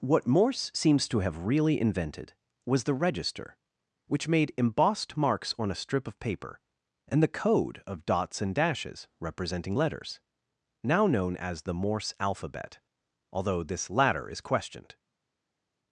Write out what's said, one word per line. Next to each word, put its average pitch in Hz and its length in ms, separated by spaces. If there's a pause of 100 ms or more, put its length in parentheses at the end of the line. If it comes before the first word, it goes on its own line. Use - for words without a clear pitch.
What 139 240
Morse 196 480
seems 147 360
to 117 100
have 87 260
really 151 340
invented 90 540 (320)
was 127 200
the 143 100
register, 131 640 (500)
which 147 200
made 156 280
embossed 143 580
marks 131 440
on 107 120
a 92 40
strip - 340
of 110 120
paper, 78 400 (460)
and 151 160
the 156 60
code 131 580
of 92 200
dots 92 340
and 98 140
dashes - 540 (120)
representing 87 560
letters, 127 460 (640)
now 185 240
known 92 280
as 87 260
the 90 120
Morse 101 460
alphabet, 95 580 (540)
although 92 320
this 85 260
latter 92 400
is - 100
questioned. - 540 (960)